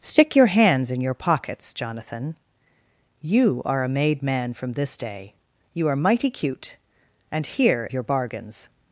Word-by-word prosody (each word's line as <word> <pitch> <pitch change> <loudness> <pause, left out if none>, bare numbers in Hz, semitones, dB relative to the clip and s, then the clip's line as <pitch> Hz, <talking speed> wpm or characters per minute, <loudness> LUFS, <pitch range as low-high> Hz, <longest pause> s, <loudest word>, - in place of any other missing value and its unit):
Stick 310 -1 +5
your 265 -2 +9
hands 185 - +4
in 125 0 -3
your 130 0 -1
pockets, - - -1
Jonathan 115 +5 -8 0.9
you 205 - +2
are 135 -1 0
a 130 - -2
made 140 +1 0
man 130 -3 -2
from 125 0 -7
this 145 +2 -1
day; 100 -3 -9 0.4
You 165 -3 0
are 140 - 0
mighty 235 - +2
cute 140 - -6 0.5
and 155 -1 -3
here 230 - +2
your 130 -1 -4
bargains. 120 -4 -5
135 Hz, 155 wpm, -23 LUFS, 125-160 Hz, 0.9 s, your